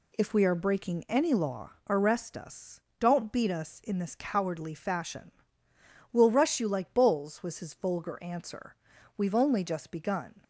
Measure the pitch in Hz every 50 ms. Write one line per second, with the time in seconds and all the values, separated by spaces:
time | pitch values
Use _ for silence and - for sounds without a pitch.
0 | _ _ _ - 208 - - 214 196 180 180 170 175 196 196 196 - - 175 175
1 | - - - 262 330 349 277 196 160 139 123 113 80 71 - _ _ - 202 196
2 | 202 214 233 240 - - - - - - - - - - - - _ _ _ _
3 | - 233 277 277 226 214 - 247 233 196 180 160 156 - - - - - 196 180
4 | 175 160 - _ - - - 202 196 185 175 160 156 160 156 - - 202 185 175
5 | 160 - - - - 175 _ _ _ _ _ _ _ _ _ _ _ - - -
6 | - _ - 233 233 226 214 269 302 311 - - 233 208 196 190 175 _ _ 240
7 | 254 233 165 143 143 151 - - - 175 156 - 180 151 - _ - 185 180 175
8 | 160 170 135 - 175 175 175 170 - - - - - - - _ _ _ _ -
9 | - _ _ - 202 196 190 226 262 294 254 202 180 - 165 151 - - - 165
10 | - - 202 175 123 80 - - _